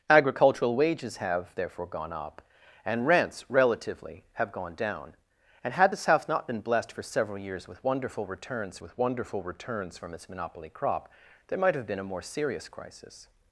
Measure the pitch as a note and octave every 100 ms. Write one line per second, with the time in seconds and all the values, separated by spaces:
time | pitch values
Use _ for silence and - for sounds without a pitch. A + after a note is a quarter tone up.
0 | - D#3 C3+ B2 C#3 B2+ B2 A#2+ D#3+ E3
1 | A#2 - G2+ F2 F2+ - F2 - F2 E2+
2 | D#2+ D#2+ D2+ - _ _ - - - A2+
3 | C3 F3 G2+ - - C3+ B2+ G#2+ - F2+
4 | D#2 D#2+ _ - G#2+ G2 F2 E2 A2 F2
5 | C#2 - _ _ _ _ B2+ B2+ F#3+ G3
6 | - D3+ - D#3 - A2+ A2+ A#2 G2+ -
7 | - C3+ G#2+ G2 G2 F#2 - F#2 C3 C3+
8 | B2 - G2 F#2+ - B2 G2 - E2+ -
9 | B2 B2 G2+ G#2 F2+ F2 - A2 F2+ -
10 | F2 E2 - F#2 E2+ F2 D#2+ - C3+ F2
11 | - - - - - F#3+ F#3 D3+ G#2 G2
12 | G2 F#2 - - D3 E2+ - - - -
13 | - - - _ _